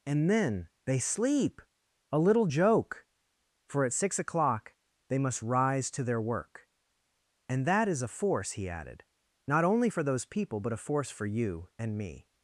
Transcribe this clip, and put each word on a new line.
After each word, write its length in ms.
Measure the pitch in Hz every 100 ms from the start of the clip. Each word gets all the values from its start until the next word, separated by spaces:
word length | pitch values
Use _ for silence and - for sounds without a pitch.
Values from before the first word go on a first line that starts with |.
And 240 | - 147 160
then 400 | 220 170 98 85 _
they 140 | - 131
sleep! 640 | - - 254 285 214 - - _ _ _ _
A 80 | 151
little 280 | 170 226
joke! 600 | 202 135 196 208 - - _ _ _ _ _ _ _
For 180 | 143
at 80 | 131
six 260 | - 196 -
o'clock 560 | 165 165 143 110 - _ _ _ _
they 100 | 135
must 240 | 135 117
rise 480 | 113 127 131 135 123
to 120 | -
their 180 | 120 117
work! 480 | 110 110 - - _ _ _ _ _ _ _ _ -
And 180 | 131 135
that 220 | 196 214
is 140 | 147
a 60 | 123
force," 440 | - 202 131 95
he 160 | - 92
added, 360 | 85 67 58 - _ _ _ -
"not 180 | 151
only 240 | 170 226 240
for 160 | 175
those 220 | 143 131
people 360 | - 214 202 107
but 120 | 113
a 40 | 110
force 340 | - 147 131
for 160 | - 104
you 420 | 107 110 85 90 -
and 180 | 113 107
me. 300 | 98 67 _ _